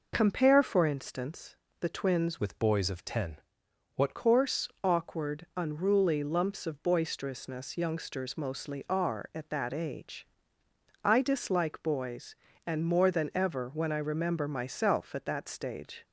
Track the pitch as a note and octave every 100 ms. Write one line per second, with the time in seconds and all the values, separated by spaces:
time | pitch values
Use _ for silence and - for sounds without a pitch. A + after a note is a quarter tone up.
0 | _ - G#3+ - C4 C#4 C4+ F#3 D#3+ C#3
1 | - - B2+ - - _ _ _ E3+ -
2 | F#3+ F3 E3+ - G2+ - A2 G#2 G2 F#2
3 | - A#2 F2 D2 _ _ _ _ _ -
4 | C#3 - A#3 B3 C4+ - - _ F#3+ E3+
5 | - E3+ D3 D3 - - D#3+ D3+ G3 G3+
6 | F#3+ D3+ D3 E3+ F#3+ G3 E3+ D3 F3+ F3
7 | D#3+ - C#3 B2+ - B2+ - - E3+ D#3+
8 | - C3+ B2+ - C#3 C3+ - C#3+ - F#3+
9 | E3 G#2+ - E3 - D3 B2 C#3 D#3+ A2+
10 | - - - _ _ _ _ _ _ _
11 | - A#3 C4+ C4+ - F3+ D#3+ - D#3+ C#3+
12 | B2+ A#2+ - - _ _ - D#3 E3 F3
13 | F#3 F3 D3+ F3+ F#3+ C#3 B2 D3+ D#3+ D3+
14 | D3+ D#3 E3+ E3+ D3 C#3 B2+ - G#3+ A#2+
15 | - C#3+ - D3 - - C3 F#2+ D2 -
16 | -